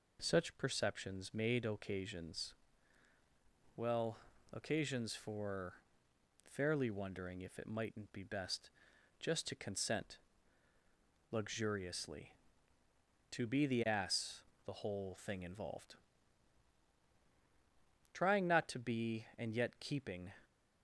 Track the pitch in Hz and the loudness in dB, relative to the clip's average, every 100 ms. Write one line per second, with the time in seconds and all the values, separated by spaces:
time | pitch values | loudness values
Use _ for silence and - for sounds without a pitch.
0 | _ - - 170 - - 135 - 107 - | _ -6 4 4 4 -4 -2 2 0 0
1 | 98 95 92 110 110 123 110 104 - 98 | -6 -6 -6 0 2 2 2 -4 -2 -2
2 | 95 92 82 87 - - _ _ _ - | -2 -6 -6 -6 -8 -10 _ _ _ -20
3 | - _ _ _ _ _ - - 117 117 | -20 _ _ _ _ _ -16 -4 0 2
4 | 113 110 - - - 110 - 156 139 131 | 0 -4 -16 -20 -12 -12 0 0 2 -2
5 | 110 - - 107 101 98 90 - _ _ | -2 -6 -6 -4 -2 -2 -4 -10 _ _
6 | _ _ _ - - - 143 151 123 101 | _ _ _ -20 -10 0 4 4 2 0
7 | 98 92 90 90 90 - - 110 110 - | -4 -4 -6 -6 -8 -8 -4 -2 -2 -4
8 | 104 98 92 101 90 - - - - - | -10 -10 -6 -4 -2 -6 -6 -20 -20 -20
9 | - _ - 160 - - - 95 - 107 | -20 _ 0 0 0 -6 -4 -2 2 2
10 | - - _ _ _ _ _ _ _ _ | 0 -16 _ _ _ _ _ _ _ _
11 | _ _ _ 113 104 - 110 104 90 - | _ _ _ -2 -2 -2 0 0 -4 -6
12 | - 76 - - - _ _ _ _ _ | -6 -10 -12 -20 -20 _ _ _ _ _
13 | _ _ _ - 117 135 147 120 113 107 | _ _ _ -4 0 4 4 6 4 4
14 | 92 - - - - _ - 107 110 101 | 2 0 -2 -10 -18 _ -10 -4 -2 -2
15 | 98 90 - 95 87 95 85 - - - | -4 -6 -4 -4 -4 -6 -6 -6 -12 -20
16 | _ _ _ _ _ _ _ _ _ _ | _ _ _ _ _ _ _ _ _ _
17 | _ _ _ _ _ _ _ - - _ | _ _ _ _ _ _ _ -20 -20 _
18 | - - 180 202 175 170 - 135 120 113 | -18 2 6 6 8 6 6 -4 0 2
19 | 113 113 - - 113 113 117 - - 143 | 2 0 -4 -4 0 2 2 0 -4 -2
20 | 110 90 90 - - _ _ _ | -2 -6 -8 -14 -20 _ _ _